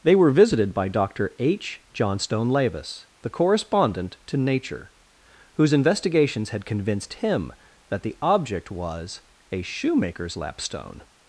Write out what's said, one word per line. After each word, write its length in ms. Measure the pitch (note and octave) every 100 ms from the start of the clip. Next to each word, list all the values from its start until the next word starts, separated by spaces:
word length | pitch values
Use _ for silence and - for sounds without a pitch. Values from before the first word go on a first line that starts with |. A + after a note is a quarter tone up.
They 120 | D#3
were 160 | F#3+ D#3+
visited 420 | C3+ A3 C#3 G2+
by 140 | F#2+ F#2+
Doctor 500 | G#2+ G2 - G2 -
H. 440 | B2+ G#3 - - _
Johnstone 560 | - G#2+ G2 - A2 A#2
Lavis, 580 | C3+ B2+ D#2+ - - - _
the 80 | A#2+
correspondent 840 | - F3 G#3+ - G3+ C3+ F#2 F#2 - -
to 100 | C#3
Nature, 540 | C3+ C3 - - - _ _ _ _ - - -
whose 180 | D#3
investigations 760 | D3 C#3+ G3+ F#3+ E3 D3 A2+ G#2+
had 140 | A2
convinced 500 | - G#2+ G2 G2+ -
him 380 | - A3 D#3 C2+ - - _ _
that 120 | G2
the 140 | A2 -
object 500 | D#3+ G3 C3 F#2+ -
was 500 | F2+ E2+ E2 E2+ - _ _ _
a 100 | F#2+
"shoemaker's 760 | F#2 - D4+ D#4+ F#2 - F2 -
lapstone." 680 | D2+ - - D2+ G1+ - - _